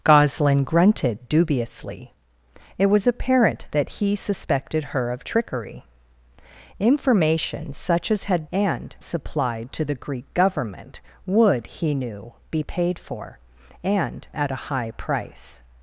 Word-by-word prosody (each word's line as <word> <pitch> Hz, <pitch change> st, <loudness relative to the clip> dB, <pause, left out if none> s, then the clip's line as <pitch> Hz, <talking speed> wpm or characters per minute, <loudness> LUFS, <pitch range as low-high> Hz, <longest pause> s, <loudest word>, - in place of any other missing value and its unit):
Goslin 145 Hz, -2 st, +6 dB
grunted 135 Hz, -, +2 dB
dubiously. 150 Hz, -7 st, 0 dB, 0.7 s
It 195 Hz, -, +4 dB
was 205 Hz, 0 st, +4 dB
apparent 245 Hz, -1 st, +2 dB
that 145 Hz, -2 st, 0 dB
he 205 Hz, 0 st, -1 dB
suspected 155 Hz, -7 st, 0 dB
her 125 Hz, -3 st, -2 dB
of 125 Hz, -, -7 dB
trickery. 130 Hz, -, -3 dB, 1.0 s
Information 195 Hz, -, +2 dB
such 170 Hz, +2 st, +1 dB
as 215 Hz, -2 st, +2 dB
had 175 Hz, -6 st, -1 dB
and 195 Hz, 0 st, -2 dB
supplied 130 Hz, -7 st, -1 dB
to 155 Hz, -, -2 dB
the 145 Hz, -1 st, -3 dB
Greek 130 Hz, 0 st, -8 dB
Government 180 Hz, -, -1 dB, 0.3 s
would, 195 Hz, -, +4 dB
he 155 Hz, -3 st, -3 dB
knew, 120 Hz, -4 st, -6 dB, 0.2 s
be 155 Hz, -1 st, 0 dB
paid 175 Hz, +3 st, -2 dB
for, -, -, -11 dB, 0.4 s
and 200 Hz, -1 st, -2 dB
at 145 Hz, -2 st, -2 dB
a 130 Hz, -, -8 dB
high 120 Hz, -5 st, -3 dB
price. -, -, -3 dB
155 Hz, 125 wpm, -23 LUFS, 130-195 Hz, 1.0 s, Goslin